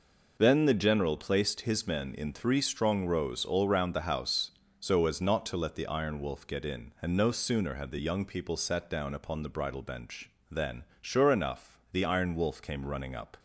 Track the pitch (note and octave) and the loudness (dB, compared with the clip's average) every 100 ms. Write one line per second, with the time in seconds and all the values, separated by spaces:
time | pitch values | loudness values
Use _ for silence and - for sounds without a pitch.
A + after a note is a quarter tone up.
0 | _ _ _ _ A2 C#3+ D3+ G#2+ G#2 G#2+ | _ _ _ _ 6 8 4 4 4 4
1 | E2+ D#2 - G2 G2+ - A#2 A2 - D2+ | 2 0 2 2 2 -2 -2 -2 0 -2
2 | C2+ A#1 D2+ - A#2 C3+ C3+ - A2 G2+ | -4 -6 -6 -2 0 2 0 0 2 2
3 | F2+ E2+ C#2 A#1+ - F#2 G2+ F#2+ F2+ D#2+ | 2 0 0 -4 0 2 4 4 2 -2
4 | E2+ C2+ B1+ - - _ _ _ - F2+ | -2 -2 -2 -4 -4 _ _ _ 2 4
5 | E2 D2+ F#2+ G#2 - F2+ D#2 - - D#2 | 4 2 0 0 0 -4 -4 -4 -6 -4
6 | D#2 D2 C#2+ C2 - C#2 D2 B1+ A#1 _ | -4 -4 -6 -8 -6 -6 -6 -8 -12 _
7 | E2+ F2+ A2 A#2+ - A#3 E2+ C2 C#2 D2 | -2 2 2 0 0 0 0 -4 -6 -4
8 | D2+ F#2 G2 F#2 E2 E2 - F2 - D#2+ | -2 -2 -4 -6 -6 -4 -2 -2 -2 -6
9 | C#2+ C#2+ - D#2 D2+ D2+ C#2 C2 B1+ B1 | -4 -6 -6 -6 -4 -4 -4 -6 -8 -10
10 | A1+ - - _ _ D#2+ C#2+ A#1+ - _ | -12 -16 -18 _ _ -4 -4 -6 -16 _
11 | - B2 C#3+ A#2+ C#2 B1+ - _ _ F#2 | -2 4 4 4 0 -4 -14 _ _ 0
12 | F2 F#2 F2+ E2 D#2+ - - C#2+ C#2 C#2 | 2 2 0 0 -2 -2 -8 -6 -4 -6
13 | C2 B1+ G#1+ - | -6 -10 -12 -18